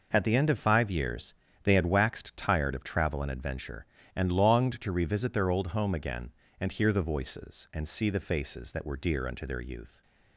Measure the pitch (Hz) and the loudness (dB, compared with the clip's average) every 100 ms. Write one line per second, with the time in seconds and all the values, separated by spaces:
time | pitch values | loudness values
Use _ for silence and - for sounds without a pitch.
0 | _ 107 107 120 151 127 107 110 110 87 | _ 0 2 2 2 2 4 4 4 0
1 | 64 58 - - _ _ - 95 85 98 | -2 -4 -8 -14 _ _ 4 4 6 4
2 | 110 - - - - 87 69 69 - - | 2 -2 -10 -8 0 0 0 -4 -4 0
3 | 78 71 69 65 69 65 - 55 - _ | 0 0 -4 -4 -6 -6 -10 -14 -16 _
4 | - - 92 90 104 120 127 120 104 90 | -12 -2 0 4 6 6 2 -2 -2 0
5 | 82 104 117 107 92 90 90 110 101 82 | 0 0 0 0 2 0 0 -2 -2 -2
6 | 69 60 62 _ _ _ 95 - 107 98 | -4 -6 -10 _ _ _ -6 2 2 4
7 | 80 73 65 - - - - 80 76 - | 0 -2 -4 -8 -10 -12 -8 -6 -2 0
8 | 107 98 - 80 69 65 62 82 76 67 | 0 0 -2 -2 -2 -6 -6 -6 -6 -4
9 | 90 71 64 60 65 64 62 60 55 - | -2 0 -2 -6 -6 -6 -6 -12 -14 -20
10 | _ _ _ | _ _ _